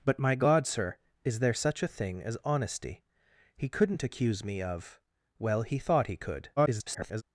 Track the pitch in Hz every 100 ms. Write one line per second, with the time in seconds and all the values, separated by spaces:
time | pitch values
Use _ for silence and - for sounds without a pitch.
0 | - 131 135 131 135 160 139 - 90 -
1 | _ _ 135 110 127 - 151 - 175 -
2 | 98 92 - 117 143 147 - - 62 -
3 | _ _ _ _ _ - 135 - 202 185
4 | 127 - 120 101 104 98 92 87 - -
5 | _ _ _ _ 110 107 113 135 - 160
6 | 113 95 - 73 - - 147 107 - -
7 | - 110 -